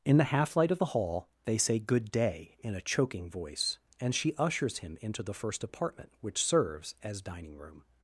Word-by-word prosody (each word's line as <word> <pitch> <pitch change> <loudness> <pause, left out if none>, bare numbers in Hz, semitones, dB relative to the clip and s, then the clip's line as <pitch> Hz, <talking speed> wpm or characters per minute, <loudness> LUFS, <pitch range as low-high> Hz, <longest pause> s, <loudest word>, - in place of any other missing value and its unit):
In 140 +1 +8
the 155 -2 +5
half 150 +4 +3
light 165 +1 +6
of 185 - +2
the 185 -4 0
hall 90 -6 -1 0.2
they 110 -1 0
say 115 +1 +5
good 110 0 +1
day 95 -9 -1
in 110 -3 -6
a 95 - -5
choking 105 -5 0
voice, 85 -4 -2 0.2
and 125 0 0
she 160 0 +2
ushers 150 - +1
him 85 -2 -11
into 110 -1 -5
the 100 - -7
first - - -5
apartment - - -6
which - - 0
serves 75 +1 +2
as 105 -2 -7
dining 85 -6 -12
room. 75 0 -17
110 Hz, 210 wpm, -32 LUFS, 85-135 Hz, 0.2 s, In